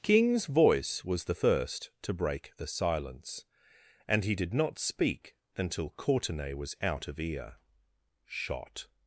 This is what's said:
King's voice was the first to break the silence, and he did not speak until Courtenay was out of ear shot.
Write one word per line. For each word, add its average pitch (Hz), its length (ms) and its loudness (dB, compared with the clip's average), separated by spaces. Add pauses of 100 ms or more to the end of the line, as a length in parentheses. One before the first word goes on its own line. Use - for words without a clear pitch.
King's 233 460 4
voice 135 580 4
was 90 200 -2
the 85 100 -2
first 80 580 0 (120)
to 101 100 -4
break 80 440 -4
the 80 100 -8
silence, 73 800 -4 (640)
and 107 160 0
he 104 120 0
did 92 200 -2
not 151 240 0
speak - 580 -4 (200)
until 87 340 -2
Courtenay 78 640 -2
was 71 280 -8
out 80 260 -2
of 73 120 -10
ear 69 360 -6 (680)
shot. - 640 -10 (180)